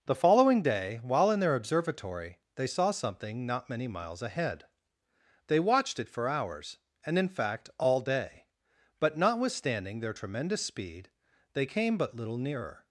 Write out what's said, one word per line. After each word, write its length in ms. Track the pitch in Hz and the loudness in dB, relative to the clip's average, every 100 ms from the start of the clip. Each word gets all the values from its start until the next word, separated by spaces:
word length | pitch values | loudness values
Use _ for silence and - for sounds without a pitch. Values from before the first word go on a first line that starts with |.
| - | -2
The 80 | |
following 480 | 135 170 226 262 240 | 4 6 8 8 6
day, 360 | 147 104 95 113 | 2 0 -2 -6
while 260 | 120 135 196 | 0 4 4
in 120 | 208 | 4
their 120 | 180 | 2
observatory, 840 | 131 110 160 165 - 95 87 85 - _ | 0 0 0 0 -6 -8 -8 -8 -14 _
they 100 | - | -6
saw 240 | 131 - 185 | -4 2 0
something 560 | 202 113 95 107 117 | 2 -4 -4 -8 -6
not 240 | 120 123 - | -4 -4 -4
many 180 | 117 123 | -6 -6
miles 360 | 92 85 90 | -6 -8 -8
ahead. 400 | 120 165 160 87 - _ _ _ _ _ _ _ | -6 -4 -4 -6 -14 _ _ _ _ _ _ _
They 140 | - 151 | 0 2
watched 400 | 185 262 254 - | 4 2 2 -6
it 100 | 117 | -6
for 180 | - 120 | -4 -2
hours, 500 | 147 101 76 - - _ _ | -2 -4 -6 -12 -16 _ _
and 140 | - 175 | -2 0
in 100 | 185 | 0
fact 400 | 185 107 110 - - | -2 -4 -4 -10 0
all 240 | 131 131 | 2 2
day, 460 | 120 135 98 - _ _ _ _ _ _ | 2 -2 -2 -12 _ _ _ _ _ _
but 160 | 156 | 0
notwithstanding 840 | 151 196 233 247 - 143 110 95 113 | 4 2 4 -2 0 -2 -2 -4 -4
their 160 | 113 | -6
tremendous 500 | 107 98 107 175 208 | -6 -6 -4 -4 -4
speed 460 | - - 92 85 92 _ _ _ _ | -6 -8 -10 -10 -16 _ _ _ _
they 140 | 143 | -4
came 340 | 135 214 226 220 | -2 0 0 0
but 180 | 135 | -2
little 220 | 117 110 120 | -2 -6 -4
nearer. 480 | 135 139 78 - _ | -4 -4 -8 -12 _